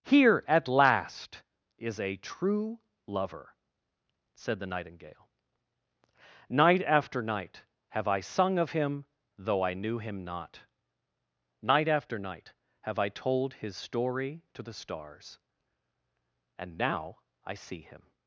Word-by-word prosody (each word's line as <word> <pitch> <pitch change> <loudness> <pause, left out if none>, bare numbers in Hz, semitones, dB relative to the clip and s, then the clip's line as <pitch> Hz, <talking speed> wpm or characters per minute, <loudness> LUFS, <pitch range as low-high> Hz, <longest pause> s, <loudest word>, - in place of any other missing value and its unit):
"Here 260 -5 +8
at 160 -2 +5
last 130 -7 +4 0.3
is 115 -2 -6
a 95 -1 -3
true 210 - -3 0.3
lover," 95 -2 -6 0.8
said - - -4
the 95 - -7
Nightingale. 85 -2 -10 1.2
"Night 170 +7 +7
after 145 -6 +2
night 105 -5 -6 0.2
have 110 -1 -4
I 100 -1 +2
sung 185 - +1
of 170 - 0
him, 145 -2 -2 0.3
though 95 -1 0
I 90 -1 0
knew 110 +5 -4
him 105 -4 -8
not: 85 -1 -10 1.0
night 155 +3 +4
after 145 -7 0
night 95 -4 -11 0.3
have - - -5
I 100 - +2
told 130 +5 -2
his 105 -7 -9
story 130 - -4
to - - -12
the 115 - -13
stars, 75 -7 -12 1.2
and 90 -2 -11
now - - -2 0.3
I - - -6
see - - -12
him. - - -22
115 Hz, 130 wpm, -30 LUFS, 95-150 Hz, 1.2 s, Here